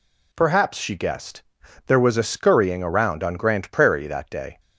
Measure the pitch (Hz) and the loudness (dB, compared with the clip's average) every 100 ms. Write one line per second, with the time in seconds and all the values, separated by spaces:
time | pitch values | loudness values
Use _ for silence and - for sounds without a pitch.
0 | _ _ _ - 165 185 185 - - 92 | _ _ _ -2 2 2 0 -4 -8 -4
1 | 87 67 - - _ _ - - - 131 | -4 -6 -12 -20 _ _ -20 -20 0 4
2 | 123 113 110 - 202 160 95 90 87 95 | 4 2 -4 0 4 4 2 -2 -2 0
3 | 110 80 87 90 113 104 - - 139 76 | -2 -2 -6 -2 -2 -2 -4 2 2 2
4 | 73 71 - 73 67 - _ | -4 -8 -8 -10 -10 -16 _